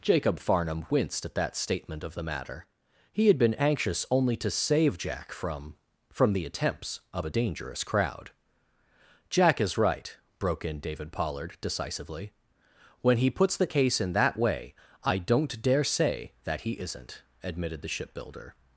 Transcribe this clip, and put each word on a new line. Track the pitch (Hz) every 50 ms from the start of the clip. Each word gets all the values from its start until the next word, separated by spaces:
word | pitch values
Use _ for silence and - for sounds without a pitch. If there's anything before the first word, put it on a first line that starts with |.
Jacob | - - 170 156 - 113 90 -
Farnum | - - 98 90 85 82 80 82 80 -
winced | 143 143 95 71 - - -
at | - _
that | 95 82 - -
statement | - - - 104 90 - - - 78 -
of | 82 80
the | 87 82
matter. | 80 73 69 64 - 65 80 - _ _ _ _ _ _ _ _ _ _
He | - 220
had | 214 180
been | 127 123 117 110
anxious | - 139 147 151 - - 101 85 - - -
only | 127 135 131 123 120
to | - - -
save | - - - - 151 156 165 147 98
Jack | 85 - 80 - - - -
from | - - - 85 78 71 71 78 - _ _ _ _ _ _ _
from | - - 135 110 98
the | 95 82
attempts | 71 - - 147 139 - - - - - - _ _ -
of | 90 87
a |
dangerous | 95 - 113 120 107 80 - - 65 62 - -
crowd. | - - 104 92 73 - - - - _ _ _ _ _ _ _ _ _ _ _ _ _ _ _ _ _ _ _ _
"Jack | - 180 185 170 143 -
is | 110 92 -
right," | - 110 95 73 65 - - - _ _ _ _ _
broke | 98 90 82 - -
in | 82 76 73
David | - 80 76 76 78 80
Pollard, | - - 85 78 73 69 78 85 - _
decisively. | - - - - 80 82 - - 78 80 80 76 104 107 _ _ _ _ _ _ _ _ _ _ - - _ _
"When | - 123 123
he | 117 127 131
puts | - - 190 185 -
the | - 185
case | - - 147 131 127 - -
in | 104 90 87
that | 101 120 139 -
way, | 110 117 110 82 64 62 - _ _ - _ - _ -
I | 139 95
don't | 98 90 - 117 131 156 139 - 113
dare | 110 131 131 147 143
say | - - - 165 127 73 58 58 - _ _ _
that | 80 78 76
he | - 113 - -
isn't," | 90 85 - 67 64 - - - _ _ _ _
admitted | - 92 82 87 87 82 80 73
the | 78 78
shipbuilder. | - - - - _ - - - - - 57 62 - _ _ _ _